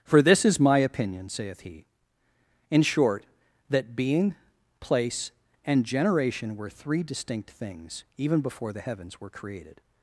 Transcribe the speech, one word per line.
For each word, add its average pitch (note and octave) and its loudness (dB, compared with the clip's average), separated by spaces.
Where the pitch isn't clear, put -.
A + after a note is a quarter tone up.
For D3 6
this F3+ 6
is G3+ 4
my C#3 6
opinion," G2 -4
saith G2 -10
he,'; E2 -16
in D3+ 6
short, A#2+ 2
that A#2+ -2
being, D3+ 0
place, - -2
and C3+ 2
generation B2+ -2
were G#2 -12
three D#3 -6
distinct B2+ -8
things E2+ -14
even D3+ 0
before A#2+ -8
the G2 -12
heavens F#2+ -10
were G2 -14
created." F2+ -14